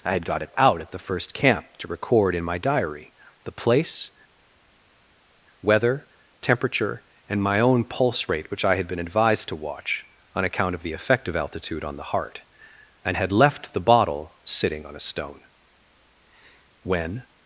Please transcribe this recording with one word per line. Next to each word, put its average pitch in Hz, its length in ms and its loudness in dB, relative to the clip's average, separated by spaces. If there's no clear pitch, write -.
I 90 100 -2
had 85 120 -2
got 78 160 -2
it 78 160 -10
out 110 240 4
at 80 100 -14
the - 80 -10
first - 340 -6
camp 113 440 2
to - 100 -10
record 92 480 2
in 85 80 -2
my 85 140 -4
diary 87 560 -4
the - 80 -10
place, - 600 0
weather, 110 460 2
temperature, 117 640 0
and 104 140 0
my 101 180 2
own 120 240 4
pulse - 440 -2
rate, 78 220 -4
which - 140 -6
I 95 120 4
had 90 120 -4
been 87 120 -6
advised 107 480 0
to 92 80 -8
watch, 73 500 -8
on 92 80 0
account 92 320 -2
of 82 60 -14
the 85 100 -6
effect - 360 0
of 85 80 -4
altitude 78 480 -6
on 73 120 -8
the 71 140 -12
heart, - 320 -6
and 92 120 -2
had 92 160 -2
left 131 420 2
the 98 60 -2
bottle 87 540 4
sitting 78 420 -2
on 73 100 -16
a 73 40 -14
stone. 73 420 -8
When 90 400 -4